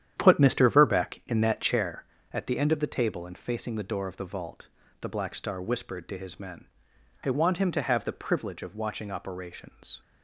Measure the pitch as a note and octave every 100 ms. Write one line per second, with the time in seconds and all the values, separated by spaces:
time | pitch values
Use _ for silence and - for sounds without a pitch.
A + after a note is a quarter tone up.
0 | _ - - F3 C#3 - B2 C#3+ C#3+ F#2+
1 | E2+ - - A2 A2 - - A#2+ F#2 -
2 | _ _ _ A#2 - B2 D3 D3+ D3 -
3 | A#2 F2+ F2 F2+ - A#2+ - G#2+ F#2+ G2+
4 | G2 - F#2+ G2 E2+ - - _ _ _
5 | G#2 G#2+ F#2+ - A2 F#2+ F#2 A#2+ - F2+
6 | E2+ F#2 F#2 - F#2+ E2+ - _ _ _
7 | _ _ C#3+ C3+ E3+ F3+ F#3+ D#3 B2+ A#2+
8 | - - - D#3+ G#2+ F2 F2+ G#2 G#2+ -
9 | G#2 F#2 - F#2 F2+ - - - - -
10 | _ _